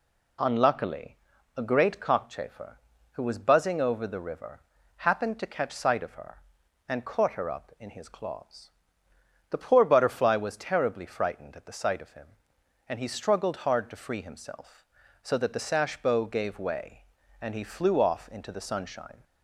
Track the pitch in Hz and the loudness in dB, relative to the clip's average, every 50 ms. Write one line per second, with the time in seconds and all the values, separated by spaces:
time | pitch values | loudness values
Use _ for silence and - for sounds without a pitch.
0 | _ _ _ _ _ _ _ - 135 131 120 117 123 135 143 - 117 92 73 71 | _ _ _ _ _ _ _ -2 0 0 4 6 4 4 4 2 -6 -6 -6 -8
1 | - - - _ _ _ _ _ _ _ _ - 117 117 123 135 165 196 - - | -12 -16 -20 _ _ _ _ _ _ _ _ -8 -2 2 4 4 4 4 2 -4
2 | - - 131 113 - - - - - - - - - - - _ _ _ _ _ | 0 2 2 2 2 -4 -10 -10 -10 -10 -10 -14 -16 -16 -16 _ _ _ _ _
3 | _ _ _ - 127 120 110 98 98 131 139 160 156 190 180 160 135 123 120 107 | _ _ _ -6 -4 -4 -4 -2 4 6 6 6 4 0 -2 0 0 0 0 -2
4 | 113 101 101 95 85 85 82 - - 55 - - _ _ _ _ _ _ _ _ | -4 -6 -6 -8 -8 -8 -10 -10 -12 -14 -14 -16 _ _ _ _ _ _ _ _
5 | - 170 190 - 240 226 220 220 - - - - 143 127 - - - 139 123 110 | 0 0 0 2 -2 -6 -4 -8 -10 -10 -4 -6 -6 -6 -6 -2 0 0 0 0
6 | 87 78 - - - - - - _ _ _ _ _ _ _ _ _ - 131 123 | -4 -10 -12 -16 -16 -16 -18 -20 _ _ _ _ _ _ _ _ _ -6 -6 -6
7 | - - - - 214 175 - - 90 82 69 71 _ _ - _ 113 101 - 95 | -6 -4 0 2 2 2 0 -4 -6 -6 -6 -8 _ _ -20 _ -18 -16 -16 -16
8 | 82 - - - - 92 65 50 - _ - - - _ _ _ _ _ _ _ | -18 -18 -16 -12 -10 -8 -8 -10 -12 _ -20 -20 -20 _ _ _ _ _ _ _
9 | _ _ _ _ _ _ _ _ _ _ - - - - 254 254 226 151 147 127 | _ _ _ _ _ _ _ _ _ _ -8 -8 2 6 8 8 8 8 8 6
10 | 127 123 - - 127 113 110 107 104 104 95 - - - 190 180 139 113 95 98 | 6 4 2 2 4 4 4 4 0 -4 -8 -10 -6 -2 0 0 0 0 -2 -6
11 | 90 - - - 104 90 - - 73 73 69 - _ - - - - 107 95 82 | -14 -14 -4 -2 -2 -2 -2 -6 -16 -18 -18 -18 _ -16 -12 -4 -2 -2 -2 -2
12 | 78 _ _ 73 71 80 - _ _ _ _ _ _ _ _ _ _ _ 127 117 | -8 _ _ -20 -20 -20 -20 _ _ _ _ _ _ _ _ _ _ _ -8 -6
13 | 127 117 - - - - 208 185 196 185 156 - - 143 127 120 110 - - - | -6 -6 -6 -4 2 2 2 2 2 -4 -4 -2 0 0 0 0 0 -4 -14 -14
14 | - - 120 104 90 90 69 - - - - - - - - _ _ _ _ _ | -8 -8 -8 -6 -8 -10 -16 -14 -14 -14 -14 -14 -18 -20 -20 _ _ _ _ _
15 | _ _ _ _ _ - 143 123 123 117 - 131 - - 160 156 151 139 - - | _ _ _ _ _ -2 0 0 0 -2 -2 -4 -4 0 0 0 0 0 -4 -2
16 | - 127 120 117 113 104 120 110 104 104 98 - 95 90 82 67 50 - - - | 0 2 2 2 0 0 -2 -4 -4 -4 -6 -6 -4 -4 -4 -4 -8 -12 -18 -20
17 | _ _ _ _ _ _ - - 120 113 107 107 101 - - - 170 196 196 143 | _ _ _ _ _ _ -16 -10 -10 -8 -6 -8 -8 -10 -8 0 2 4 6 6
18 | 107 90 82 - - - - 104 - - 95 98 - - 110 101 90 - - - | 4 4 4 0 -8 -16 -14 -14 -12 -10 -12 -12 -8 -6 -6 -6 -6 -8 -12 -16
19 | - - - - - _ _ _ | -16 -16 -18 -20 -20 _ _ _